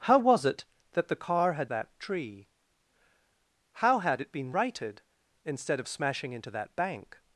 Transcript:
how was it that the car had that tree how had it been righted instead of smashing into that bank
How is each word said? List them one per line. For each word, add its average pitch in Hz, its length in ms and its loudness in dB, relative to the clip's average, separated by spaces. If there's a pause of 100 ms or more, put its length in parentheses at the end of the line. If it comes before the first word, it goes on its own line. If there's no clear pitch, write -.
how 254 120 8
was 240 280 6
it - 200 0 (280)
that - 160 0
the 151 60 -2
car 175 380 0
had 143 180 -6
that 113 180 -4 (100)
tree 113 520 -8 (1300)
how 247 240 4
had 147 220 0
it - 120 -8
been 135 200 -6
righted 175 520 -4 (420)
instead 143 340 -2
of 123 80 -8
smashing 139 460 -4
into 120 180 -10
that 104 240 -6
bank 165 440 -6 (160)